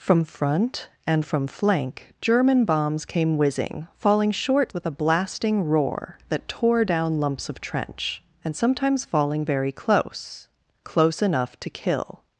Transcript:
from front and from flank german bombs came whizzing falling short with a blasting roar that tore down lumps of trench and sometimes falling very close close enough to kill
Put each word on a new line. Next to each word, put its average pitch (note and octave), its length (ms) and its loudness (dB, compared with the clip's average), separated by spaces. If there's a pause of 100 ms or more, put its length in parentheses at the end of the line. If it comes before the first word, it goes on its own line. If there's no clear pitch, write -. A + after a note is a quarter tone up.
from E3+ 220 4
front D#3 640 -2 (160)
and D#3 180 2
from C#3+ 220 -2
flank C#3+ 760 -4
german B3+ 440 4
bombs D#3 400 0
came D#3+ 320 0
whizzing D3 580 0
falling G#3 360 2
short C4+ 420 0
with F3 140 -6
a D#3+ 40 0
blasting F#3 760 0
roar D3+ 520 -2 (120)
that - 200 -4
tore A#3 360 2
down E3 360 0
lumps C#3 260 -2
of - 140 -10
trench - 640 -6 (200)
and D#3 140 -6
sometimes C4 480 0
falling D3+ 400 0
very C3+ 260 0
close - 760 -2 (380)
close D#3+ 360 2
enough D3+ 380 0
to - 100 -8
kill - 540 -4 (160)